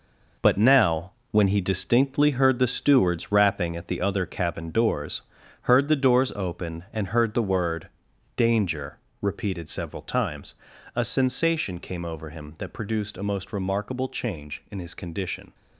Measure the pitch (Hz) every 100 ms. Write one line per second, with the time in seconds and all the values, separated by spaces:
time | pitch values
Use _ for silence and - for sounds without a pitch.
0 | _ _ _ _ 107 87 117 139 92 80
1 | 90 _ _ 104 98 101 92 95 - 120
2 | 131 - 147 127 135 123 127 - - 139
3 | 90 85 - 101 101 - 87 82 - 87
4 | 95 98 87 - 87 78 82 104 117 78
5 | 73 - _ _ - _ - 127 143 147
6 | 131 123 127 - 92 85 85 82 90 110
7 | 98 117 113 117 101 95 87 82 - _
8 | _ _ _ - 117 113 95 78 71 -
9 | _ _ 101 - 101 85 82 - 82 78
10 | - 127 98 73 71 - - - - -
11 | 117 - 127 - 165 165 - 87 - 90
12 | 85 80 78 78 76 78 92 - 104 110
13 | 101 - 101 101 - 101 95 98 104 123
14 | 131 - 117 80 73 - _ 98 85 -
15 | 87 87 90 - - _ _